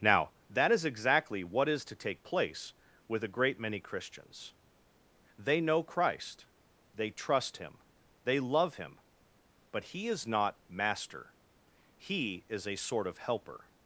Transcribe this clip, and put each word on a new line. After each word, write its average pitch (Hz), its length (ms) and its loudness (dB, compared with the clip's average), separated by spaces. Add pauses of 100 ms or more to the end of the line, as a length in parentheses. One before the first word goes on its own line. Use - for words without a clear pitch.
Now, 101 300 6 (180)
that 135 220 4
is 202 120 4
exactly 123 600 2
what 113 260 0
is 147 160 -2
to 107 100 -12
take - 280 -6
place 120 500 -4 (340)
with 113 160 -2
a 110 60 -4
great 123 300 0
many 107 200 -4
Christians. - 760 -12 (840)
They 143 240 2
know 160 220 4
Christ, - 640 -2 (460)
they 110 160 -2
trust - 480 0
Him, - 220 -14 (440)
they 135 160 4
love 147 360 2
Him, - 260 -12 (720)
but 104 140 -4
He 196 220 -8
is 214 200 -4
not 104 320 0 (100)
Master, 92 680 -4 (600)
He 117 500 -4
is 104 200 -6
a 101 80 -4
sort 104 320 -2
of 87 100 -6
helper. 104 500 -6 (200)